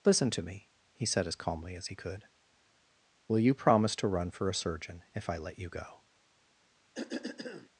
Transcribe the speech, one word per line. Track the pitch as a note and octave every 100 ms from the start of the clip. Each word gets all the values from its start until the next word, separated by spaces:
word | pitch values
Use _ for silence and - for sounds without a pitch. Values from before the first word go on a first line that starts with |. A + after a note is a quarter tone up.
"Listen | - F#3+ C3
to | -
me," | F2 G2+ _ _ _
he | _
said | G#2 - E2+
as |
calmly | - - E2 F2
as | F2+ -
he |
could. | F#2+ F2+ F#2+ - _ _ _ _ _ _ _ _ _ -
"Will | A2
you | A#2
promise | C3+ - A2 G#2+ -
to | A2
run | F#2 F2+
for | - G2
a |
surgeon | F#2 F2+ D#2+ - F2 -
if | - -
I | E2
let | D#2+ -
you | E2+
go?" | E2 E2 - _ _ _ _ _ _ _ _ _ - - - - - B3 G3+ -